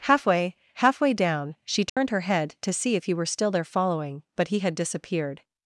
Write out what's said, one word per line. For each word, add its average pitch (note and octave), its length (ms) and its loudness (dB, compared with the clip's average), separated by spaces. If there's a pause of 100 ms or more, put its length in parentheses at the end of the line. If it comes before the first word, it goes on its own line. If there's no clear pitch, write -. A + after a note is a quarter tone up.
Halfway F3+ 500 2 (200)
halfway C4+ 380 4
down, D#3 500 0
she - 220 0
turned C4 240 -2
her G3 120 -2
head F3 400 -2
to F#3+ 120 -2
see A#3+ 220 0
if F3 100 -2
he F#3 80 0
were E3+ 120 0
still G#3 260 -2
there F3 120 0
following, D#3 600 -2 (120)
but F3 120 0
he G#3 100 -2
had F#3 160 0
disappeared. D#3+ 680 -4 (240)